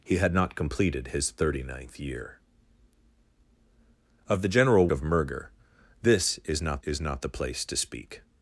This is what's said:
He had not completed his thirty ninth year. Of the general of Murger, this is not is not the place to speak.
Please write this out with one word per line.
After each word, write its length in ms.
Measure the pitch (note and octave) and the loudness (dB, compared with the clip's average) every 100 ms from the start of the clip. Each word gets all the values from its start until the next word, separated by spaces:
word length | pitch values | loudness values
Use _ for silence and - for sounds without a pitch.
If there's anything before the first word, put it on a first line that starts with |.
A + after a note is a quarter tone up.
He 140 | - F2+ | 0 2
had 160 | F#2 | 2
not 220 | F2+ F2+ | 2 0
completed 520 | - D#2 - G2 C2 B1+ | -2 -4 0 0 0 -6
his 240 | C#2+ C#2+ | -4 -4
thirty 320 | - D#2 C#2+ | 0 -2 0
ninth 360 | C2 B1+ B1+ - | -8 -12 -14 -10
year. 400 | C#2+ B1 - - _ _ _ _ _ _ _ _ _ _ _ _ _ _ _ _ _ _ - | -8 -8 -12 -18 _ _ _ _ _ _ _ _ _ _ _ _ _ _ _ _ _ _ -2
Of 140 | G2+ | 0
the 60 | G2 | 4
general 400 | A2 C3 G#2 F2 | 4 6 6 6
of 120 | C#2+ | 2
Murger, 480 | D2+ E2 C#2 A#1+ - _ _ _ _ _ | 2 0 0 -6 -12 _ _ _ _ _
this 360 | A#2 G#2 - - | 2 4 2 -4
is 160 | - D2+ | -6 -4
not 220 | D#2+ C#2 | -4 -6
is 160 | - D2+ | -6 -4
not 220 | D#2 C2+ | -4 -6
the 80 | C2 | -8
place 340 | - B1+ B1+ | -6 -8 -6
to 120 | - - | -6 -6
speak. 460 | - A#1 - - _ _ | -6 -10 -14 -20 _ _